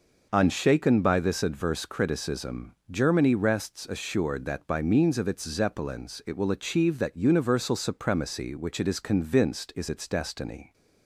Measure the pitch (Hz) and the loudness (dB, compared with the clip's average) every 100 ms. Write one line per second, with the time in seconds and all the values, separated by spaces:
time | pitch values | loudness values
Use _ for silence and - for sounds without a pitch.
0 | _ _ _ 101 92 - 131 156 147 117 | _ _ _ 4 4 4 4 4 4 4
1 | 92 90 90 87 90 71 85 78 - - | 4 4 2 0 -2 -2 -2 -2 -6 -4
2 | 92 73 - 69 65 62 58 _ - 90 | -2 -2 -4 -6 -6 -8 -12 _ -10 0
3 | 139 170 139 117 107 107 - - - 92 | 2 4 4 4 2 0 -4 -14 -10 -8
4 | - 107 78 69 65 69 - 80 78 120 | -4 -2 0 -2 -4 -8 -4 -2 4 4
5 | 170 120 95 90 80 76 107 - 71 62 | 4 2 -2 -4 -6 -2 -2 -2 -8 -8
6 | 62 - - 80 98 95 - 165 165 143 | -12 -12 -10 -4 -2 -2 -2 0 0 0
7 | 85 85 117 170 120 123 - 117 - - | -4 0 2 4 2 0 0 -2 -2 -4
8 | - 90 69 - 62 73 82 - 95 92 | -2 0 -2 -6 -8 -6 -6 -2 -2 -2
9 | - 98 80 131 85 58 - - 82 76 | 0 0 4 4 4 -2 -10 -8 -6 -8
10 | - 87 76 - 57 57 - _ _ _ | -4 -4 -4 -8 -10 -10 -16 _ _ _